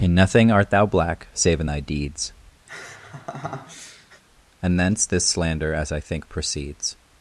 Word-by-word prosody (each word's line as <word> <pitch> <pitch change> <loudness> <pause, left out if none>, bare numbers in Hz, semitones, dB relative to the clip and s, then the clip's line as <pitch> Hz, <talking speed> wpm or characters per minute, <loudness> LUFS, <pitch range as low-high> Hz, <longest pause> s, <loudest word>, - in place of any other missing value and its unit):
In 90 -3 +3
nothing 95 +5 +6
art 100 -2 +3
thou 100 +1 +5
black 85 -4 -1
save 85 -1 +2
in 80 - -2
thy 75 -1 -4
deeds, 70 +1 -6 2.3
And 90 -1 0
thence 95 +4 +2
this 90 -2 +1
slander, 80 -2 0
as 75 -1 -4
I 75 - -4
think, 80 0 -9
proceeds. 75 -1 -5
85 Hz, 140 wpm, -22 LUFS, 75-95 Hz, 2.3 s, nothing